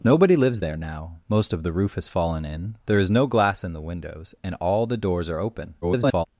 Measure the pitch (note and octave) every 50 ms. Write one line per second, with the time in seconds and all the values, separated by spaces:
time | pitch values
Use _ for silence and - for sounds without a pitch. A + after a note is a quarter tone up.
0 | - A#2 C3+ E3 F#3+ F3+ F3+ D3+ B2+ C3 A#2+ G#2+ F#2 D#2 D#2 D#2+ D#2+ D#2 D#2 D2+
1 | D#2 E2+ E2 E2 _ - G#2+ G#2+ G#2 - - D#2+ D#2+ F2 D#2+ F2+ G2+ G2 - G2+
2 | - - - F#2 E2+ E2+ E2 D#2+ D#2 D2+ D2+ D#2 F2+ A2 A2 - _ - G#2+ G2+
3 | G2 F#2 G#2 A#2+ C#3 C3 A#2 A2+ G2+ G2+ G2 - - F2+ E2 D#2 D#2 E2 F2 E2+
4 | D#2 - D2 D2+ F2+ - - _ - F#2 F2 - - F2+ G2 A2 A#2 A#2 B2 A2
5 | G#2 F#2+ F2+ F2 E2+ E2 E2 D#2 F#2+ A2+ - - D#2 E2 - _ F2 F2 - B2
6 | A#2 - - F2+ E2 _ _